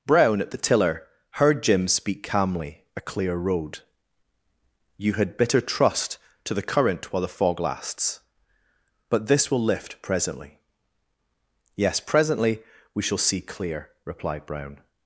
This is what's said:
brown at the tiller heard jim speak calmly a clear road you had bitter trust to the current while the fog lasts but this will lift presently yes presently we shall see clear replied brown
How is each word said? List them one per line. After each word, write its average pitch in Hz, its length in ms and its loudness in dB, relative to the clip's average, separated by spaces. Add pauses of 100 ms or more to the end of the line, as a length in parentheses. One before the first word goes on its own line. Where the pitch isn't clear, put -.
brown 135 360 4
at - 100 -4
the - 60 -8
tiller 90 500 2 (240)
heard 147 320 4
jim 92 240 4
speak - 360 -2
calmly 92 640 -2 (120)
a - 40 -10
clear 92 340 -4
road 87 440 -4 (1160)
you 104 160 0
had 98 240 0
bitter 120 240 4
trust - 560 0 (260)
to - 100 -6
the 98 100 -2
current 104 500 0
while 92 80 0
the 90 60 -2
fog 90 320 -2
lasts - 640 -6 (880)
but 110 180 0
this 139 240 4
will 127 120 0
lift - 380 -2
presently 85 580 -4 (1160)
yes 98 240 0
presently 123 640 2 (300)
we 104 100 -2
shall 101 140 -2
see 95 240 0
clear 80 500 -8 (120)
replied 78 420 -6
brown 73 360 -10 (240)